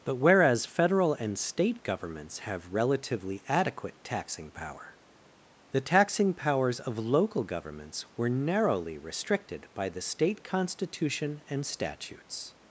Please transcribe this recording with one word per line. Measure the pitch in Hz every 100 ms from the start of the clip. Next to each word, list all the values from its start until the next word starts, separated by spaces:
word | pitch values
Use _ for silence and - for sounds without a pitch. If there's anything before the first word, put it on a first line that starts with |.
But | -
whereas | 127 151 190 156 117
Federal | - - 170 190 170
and | 147 110 101
state | - - 202 233
governments | - 92 85 80 76 -
have | - 92 87
relatively | 98 123 139 - 113 95 98 -
adequate | 151 180 - - -
taxing | - 110 - - 78
power, | - 78 67 - - - - - - - - -
the | 135
taxing | 131 185 202 - 196
powers | 175 151 139 127 123
of | - 110
local | 110 143 214 147
governments | 98 87 78 76 76 - - -
were | 120
narrowly | 127 143 196 208 98 82 76
restricted | 78 - - 101 - 80 -
by | - 98
the | 90
state | - - 160 214
constitution | - 190 180 - 175 - 147 - 147 147 -
and | 139
statutes. | 143 - 80 73 - - - - - - -